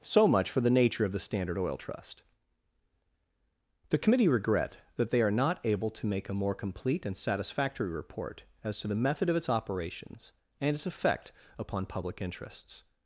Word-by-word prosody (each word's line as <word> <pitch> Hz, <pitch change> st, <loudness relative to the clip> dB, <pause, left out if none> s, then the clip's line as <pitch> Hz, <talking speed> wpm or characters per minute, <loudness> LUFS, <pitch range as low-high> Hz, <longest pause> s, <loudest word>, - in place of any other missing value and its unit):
So 215 Hz, -1 st, +7 dB
much -, -, +4 dB
for 130 Hz, -, +1 dB
the 120 Hz, 0 st, +4 dB
nature 120 Hz, -3 st, +5 dB
of 100 Hz, -, -2 dB
the 100 Hz, -, -3 dB
Standard 95 Hz, -2 st, -2 dB
Oil 90 Hz, -, -1 dB
Trust. -, -, -11 dB, 1.7 s
The -, -, +3 dB
committee 230 Hz, -1 st, +5 dB
regret 110 Hz, -, +2 dB, 0.2 s
that 120 Hz, -2 st, 0 dB
they 125 Hz, -, +5 dB
are 105 Hz, -2 st, +4 dB
not 135 Hz, -, +1 dB
able 110 Hz, -1 st, 0 dB
to 110 Hz, -, -5 dB
make 100 Hz, -1 st, -2 dB
a -, -, -5 dB
more 100 Hz, 0 st, 0 dB
complete 115 Hz, -, -3 dB
and 95 Hz, -, -3 dB
satisfactory 100 Hz, +5 st, -1 dB
report 80 Hz, -, -8 dB, 0.2 s
as 105 Hz, -1 st, -3 dB
to -, -, -5 dB
the 105 Hz, -, -1 dB
method 140 Hz, -, +1 dB
of 170 Hz, -, +3 dB
its 165 Hz, -3 st, -1 dB
operations 100 Hz, -7 st, -4 dB, 0.3 s
and 145 Hz, +1 st, +1 dB
its 150 Hz, +4 st, -3 dB
effect 180 Hz, -, -1 dB, 0.3 s
upon 95 Hz, -, -4 dB
public 90 Hz, -2 st, -7 dB
interests. 90 Hz, -3 st, -8 dB
110 Hz, 180 wpm, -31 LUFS, 100-135 Hz, 1.7 s, So